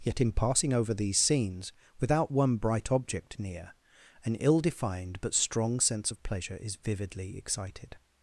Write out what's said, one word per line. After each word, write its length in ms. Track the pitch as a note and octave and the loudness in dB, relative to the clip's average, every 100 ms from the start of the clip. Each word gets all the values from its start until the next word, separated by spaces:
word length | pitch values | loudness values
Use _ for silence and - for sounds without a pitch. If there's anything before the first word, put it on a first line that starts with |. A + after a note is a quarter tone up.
Yet 180 | - - | -2 2
in 120 | A#2 | 2
passing 420 | - A2+ C3 D3+ | 4 2 2 2
over 200 | B2 A2+ | 2 2
these 260 | G#2 G2+ G2 | 0 0 2
scenes, 520 | - D3 G#2 F2+ F2+ - - - | 4 2 2 -4 -12 -16 -20 -6
without 320 | B2 D3+ D#3+ | 0 2 2
one 260 | C3+ C3+ A2+ | 4 4 4
bright 340 | A2+ A2 - | 2 0 2
object 480 | C3 B2+ F#2+ - - | 0 0 -8 -8 -8
near, 360 | G2 E2+ F2 - _ - - - | -8 -8 -12 -20 _ -20 -20 -8
an 100 | - | -4
ill 240 | A2+ C3+ D#3+ | 2 4 4
defined 600 | D#3+ - A2 F2+ F2+ F#2 | 2 -2 -4 -4 -8 -6
but 120 | - | -2
strong 460 | - - A2+ A2+ B2 | 0 0 0 0 2
sense 320 | - A2 G#2 | 2 0 -4
of 140 | A2 | -6
pleasure 340 | - G2 - G2 | -6 -6 -6 -8
is 200 | A2 F#2 | -10 -6
vividly 600 | - G2+ G2 G2 F#2+ G2 | -4 -4 -4 -8 -10 -10
excited. 600 | - - F#2+ - C#3+ - _ _ | -6 -6 -6 -12 -18 -20 _ _